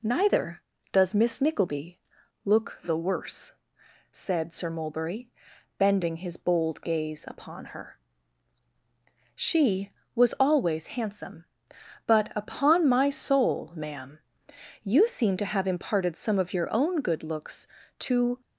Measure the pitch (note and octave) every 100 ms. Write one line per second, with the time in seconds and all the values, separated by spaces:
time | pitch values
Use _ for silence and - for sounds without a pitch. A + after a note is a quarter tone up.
0 | G#3+ C4+ G4+ D3+ E3 E3+ _ _ _ F#3+
1 | F#3+ G3+ A#3 - C#4+ D#4 F3+ C#3+ E3 _
2 | _ _ _ _ G3+ G#3+ G#3+ - E3+ E3
3 | E3+ F3 - - - _ _ _ _ _
4 | _ - - F3 E3 - E3+ E3 D#3 D#3+
5 | D#3+ G#3+ - _ - - _ _ G3 G3
6 | E3+ E3 F3 F3 - F3 D#3+ D#3 E3+ E3
7 | D#3 D3+ - - - E3+ C#3 - - -
8 | _ _ _ _ _ _ _ _ _ _
9 | _ _ _ - - E4 C4+ F#3+ G3+ _
10 | _ - A#3+ - C#4 D4+ F3 D#3+ - -
11 | G#3+ - D#3 E3 _ _ _ - - -
12 | - A3 G#3+ G#3+ G#3 - C#4 F4 D#4 B3
13 | C#4+ C#4 - C#4 G#3 D3 D3 E3 D3+ C#3+
14 | C3 D3+ _ _ - - - - G3 A#3+
15 | A#4 - G#3+ F#3 G3+ G#3 F#3+ F3+ - G3+
16 | F3 E3 - G3+ F3+ F#3 E3+ A3+ D#4 F4+
17 | F#3+ D#3+ D#3 D#3 - - - - - _
18 | - B3 A#3+ B3 _